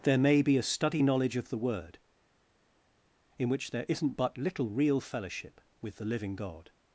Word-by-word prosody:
There 140 Hz, -2 st, +5 dB
may 145 Hz, +2 st, +7 dB
be 140 Hz, -1 st, +5 dB
a 125 Hz, -, +1 dB
study 155 Hz, +2 st, +2 dB
knowledge 130 Hz, -2 st, +3 dB
of 125 Hz, -, -4 dB
the 120 Hz, -, -3 dB
Word, 105 Hz, -8 st, -4 dB, 1.4 s
in 125 Hz, -, 0 dB
which 135 Hz, +2 st, -2 dB
there 120 Hz, 0 st, -4 dB
isn't 155 Hz, -4 st, -1 dB
but 125 Hz, -1 st, -1 dB
little 140 Hz, -3 st, -2 dB
real 140 Hz, +5 st, +2 dB
fellowship -, -, -8 dB, 0.2 s
with 105 Hz, -3 st, -10 dB
the 110 Hz, -, -9 dB
living 105 Hz, -3 st, -3 dB
God. 95 Hz, -5 st, -10 dB
130 Hz, 180 wpm, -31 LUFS, 110-140 Hz, 1.4 s, may